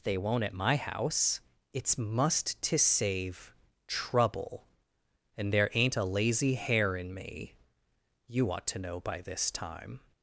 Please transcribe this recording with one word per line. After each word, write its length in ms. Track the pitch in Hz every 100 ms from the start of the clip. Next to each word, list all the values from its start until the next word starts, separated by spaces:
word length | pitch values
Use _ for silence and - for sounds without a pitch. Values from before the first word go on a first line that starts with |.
"They 140 | - 92
won't 260 | 98 120
at 100 | 101
my 220 | 95 98
house. 640 | 143 - 87 131 - - - _ _ _
It's 240 | 127 - -
must 640 | 107 113 147 - - -
to 140 | - 156
save 760 | - - 104 95 92 90 - - _ _ -
trouble; 800 | - - 123 113 85 - - _ _ _ _ _ _ _ -
and 160 | 101
there 160 | 104 104
ain't 240 | 113 123 120
a 60 |
lazy 520 | 95 98 113 113 139
hair 400 | 127 - 113 101
in 180 | 92 90
me, 420 | 95 - - - - _ _ _ _ _ _ -
you 240 | 117 113
ought 160 | 87 -
to 120 | 95
know 220 | 92 90
by 220 | 107 87
this 300 | 90 90 -
time." 500 | - 85 82 101 123 _ _